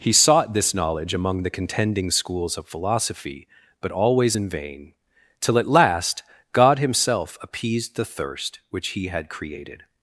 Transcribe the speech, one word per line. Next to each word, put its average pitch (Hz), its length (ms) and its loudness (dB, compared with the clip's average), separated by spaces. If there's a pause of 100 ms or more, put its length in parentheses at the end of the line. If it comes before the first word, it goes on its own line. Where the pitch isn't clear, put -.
He 113 120 2
sought 151 420 4
this 104 180 2
knowledge 80 400 -2
among 92 300 -2
the 90 80 -4
contending 98 580 -2
schools 87 480 -4
of - 80 -12
philosophy, 85 840 -4 (340)
but 92 100 -4
always 117 440 2
in 104 160 -2
vain, 73 440 -10 (480)
till 120 180 4
at 113 80 2
last 117 560 4 (300)
God 135 260 6
himself 123 640 0
appeased - 560 -4
the 113 80 -2
thirst - 640 -8
which - 260 -6
He 92 140 -4
had 82 200 -6
created. 73 540 -12 (200)